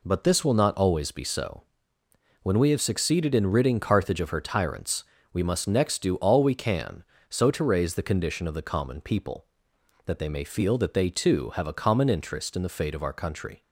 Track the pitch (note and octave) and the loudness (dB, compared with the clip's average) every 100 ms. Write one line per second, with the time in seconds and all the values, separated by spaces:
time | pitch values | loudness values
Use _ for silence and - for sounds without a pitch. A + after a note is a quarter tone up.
0 | F2+ F#2+ F3 F3+ D3+ A2 G#2 - G2 D#2+ | 0 2 4 2 4 4 4 4 2 4
1 | - D2+ C2 - B1 - _ _ _ _ | -2 -8 -6 -6 -6 -10 _ _ _ _
2 | _ _ _ _ G2 G2+ D3 D3 - G#2 | _ _ _ _ 0 2 4 2 0 -2
3 | - E3+ D3+ B2+ G2 A2 C3 A#2 - G2+ | 0 0 2 2 4 4 4 0 4 2
4 | F#2 E2+ E2 D#2 - G#2+ E2 G1+ G1+ - | 4 -2 -2 -4 -2 -2 -2 -4 -8 -8
5 | - _ _ F2+ F2 F2 - A2 D#3 - | -8 _ _ -4 -2 -2 0 2 0 -2
6 | F#2 F#2 F#2+ C3 C#3 B2+ A#2+ E2+ - - | -2 0 4 4 4 0 -2 -2 -4 -12
7 | - _ _ - A#2 - D3 F2+ E2+ - | -20 _ _ 0 0 2 0 2 2 -2
8 | - F#2+ E2 - E2+ D#2 - D#2+ C#2+ D2 | 0 0 0 -4 -6 -6 -4 -4 -4 -10
9 | - G#2+ - - _ _ _ _ _ _ | -4 -4 -2 -12 _ _ _ _ _ _
10 | - E2+ D#2+ D2 D2 - G2 B2 F#2 F#2+ | -8 -6 -4 -6 -6 -2 0 0 0 0
11 | F#2 - F3+ F#2 A#1 - D#2 - A2 A2+ | 0 0 2 2 0 -6 -6 -2 0 2
12 | C#3 F2 - D2+ - F#2 F2+ - D2+ D2 | 2 0 -4 -8 -6 -6 -6 -4 -4 -4
13 | C#2+ - E2+ D#2 - - _ | -6 -6 -8 -8 -12 -14 _